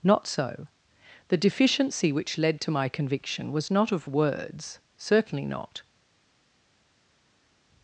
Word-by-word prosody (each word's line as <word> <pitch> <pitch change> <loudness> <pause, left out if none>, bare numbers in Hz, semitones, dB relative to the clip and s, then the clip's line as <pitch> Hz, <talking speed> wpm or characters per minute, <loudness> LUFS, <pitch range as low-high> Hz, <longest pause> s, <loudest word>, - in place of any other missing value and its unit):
Not 205 +3 +5
so; - - -4 0.6
the 185 - +3
deficiency 260 - +3
which 155 +2 -3
led 160 -1 +2
to 165 - -2
my 135 -3 0
conviction 140 -1 -4
was 155 0 -2
not 205 +3 +3
of 170 -8 -3
words, 155 +3 -2 0.2
certainly 210 - +1
not. 70 -1 -8
160 Hz, 115 wpm, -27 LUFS, 140-200 Hz, 0.6 s, Not